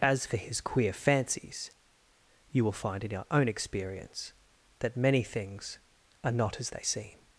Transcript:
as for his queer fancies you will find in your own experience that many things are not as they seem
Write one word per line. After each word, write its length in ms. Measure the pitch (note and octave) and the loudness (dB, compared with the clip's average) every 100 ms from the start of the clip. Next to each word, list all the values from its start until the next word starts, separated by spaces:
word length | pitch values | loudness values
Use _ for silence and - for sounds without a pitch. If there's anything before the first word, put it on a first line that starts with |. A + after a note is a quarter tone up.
as 240 | C#3 C3+ | 4 2
for 120 | - A2 | 0 -4
his 240 | - - | -4 -6
queer 340 | - C3 G#2+ | 0 2 2
fancies 760 | - - C#3 B2 - - - - _ _ _ _ _ _ _ _ | 2 4 4 2 -6 -8 -12 -14 _ _ _ _ _ _ _ _
you 140 | C3 | 2
will 80 | A2 | 2
find 320 | G2+ G#2+ G2 | 0 -4 -4
in 80 | G#2+ | -4
your 140 | G2 - | -6 2
own 200 | D3+ B2 | 4 4
experience 800 | G#2 - G2+ F#2+ F#2+ - - - _ _ _ _ _ | 0 -4 -4 -4 -8 -10 -12 -14 _ _ _ _ _
that 180 | A#2+ B2 | -4 2
many 280 | C3 C3+ | 4 4
things 560 | A2+ A#2 G2 G2 - - _ _ _ _ | 2 -4 -6 -10 -12 -14 _ _ _ _
are 80 | C3 | 0
not 280 | A#2 G#2+ - | 2 2 0
as 100 | A#2+ | -8
they 140 | - | -4
seem 420 | - - G#2+ - _ | -4 -4 -6 -18 _